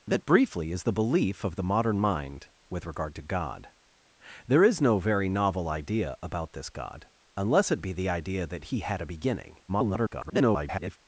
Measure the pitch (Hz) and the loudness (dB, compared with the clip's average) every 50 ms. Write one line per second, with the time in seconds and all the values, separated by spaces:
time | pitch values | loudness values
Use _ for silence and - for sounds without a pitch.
0 | _ - 120 - - - 160 233 269 - - 87 80 80 85 92 - 120 95 110 | _ 0 -2 0 4 4 6 6 6 4 0 -4 -2 -2 -4 0 0 0 2 2
1 | 110 113 143 190 139 95 98 - - 95 82 - 90 92 101 113 113 113 104 98 | 2 2 2 2 2 0 -2 -2 -4 -4 -2 -2 -2 0 2 2 2 2 2 2
2 | 104 104 92 76 71 69 69 69 - - _ _ _ _ - 90 - 82 73 - | 2 2 2 0 -4 -6 -10 -12 -16 -18 _ _ _ _ -8 -8 -6 -8 -6 -6
3 | 80 78 71 - 73 73 95 90 82 67 52 50 - - _ _ _ _ _ _ | -6 -6 -6 -12 -8 -4 -4 -2 -2 -4 -8 -10 -14 -18 _ _ _ _ _ _
4 | _ _ _ _ - - - - - - 127 156 190 233 214 - 147 123 110 98 | _ _ _ _ -20 -20 -20 -18 0 4 6 6 6 6 6 4 4 4 4 4
5 | 85 110 107 101 98 95 95 101 101 98 85 95 85 80 78 78 73 85 104 113 | 4 2 2 2 2 2 2 2 2 2 2 0 -2 -2 -4 -4 -4 -2 -2 0
6 | 92 69 65 - - 80 - 85 82 - - 69 67 - _ - 64 - - - | 0 -2 -4 -8 -8 -6 -4 -4 -6 -6 -8 -12 -12 -10 _ -10 -10 -10 -10 -14
7 | - - _ _ _ _ _ 101 98 107 135 185 208 - 175 98 82 95 90 82 | -18 -20 _ _ _ _ _ -2 0 4 4 4 4 2 -2 -2 -2 -6 -4 -2
8 | 92 92 87 87 76 95 95 95 87 76 90 82 - - 127 113 - - 104 90 | -2 0 -2 -2 -4 -4 -4 -4 -4 -4 -6 -10 -6 -6 -6 -4 -2 -4 -4 -4
9 | 85 76 85 78 - 131 117 78 50 50 - - _ - 92 104 117 104 87 - | -6 -8 -8 -2 -2 -2 -2 -2 -6 -14 -20 -20 _ -4 -2 0 0 0 0 0
10 | 117 - - 65 - 76 - - 139 117 104 73 73 73 - 95 - 98 - _ | -2 -2 -2 -8 -8 -2 0 2 4 4 4 2 -2 -4 -4 -6 -6 -6 -10 _
11 | _ | _